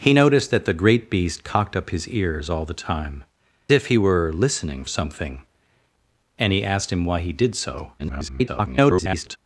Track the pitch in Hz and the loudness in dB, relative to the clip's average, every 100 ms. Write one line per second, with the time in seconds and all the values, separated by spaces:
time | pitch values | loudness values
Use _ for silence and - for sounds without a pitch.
0 | 143 143 143 139 - 110 - 82 101 117 | 6 6 6 4 2 0 0 2 4 4
1 | - 98 87 - - 104 101 95 - 87 | 2 -2 -2 -6 -2 0 0 -4 -4 -8
2 | - 113 90 76 76 82 78 80 - 80 | -4 -4 -2 -4 -4 -4 -4 -8 -6 -6
3 | 73 69 - _ _ _ - 139 - 117 | -6 -12 -16 _ _ _ 2 2 4 2
4 | 98 90 82 80 131 - 78 67 67 - | 4 2 0 0 -2 -2 -8 -8 -8 -6
5 | 78 - 76 67 _ _ _ _ _ _ | -6 -6 -10 -10 _ _ _ _ _ _
6 | _ _ _ - 107 98 101 98 - 90 | _ _ _ -2 0 2 0 -2 0 -2
7 | 87 87 87 78 123 - - - - _ | 0 -2 -4 0 -2 0 -8 -10 -14 _
8 | 73 67 73 - - - 104 - 139 180 | -8 -6 -8 -6 -6 -4 -2 2 4 4
9 | 95 95 - - | 0 -4 -6 -18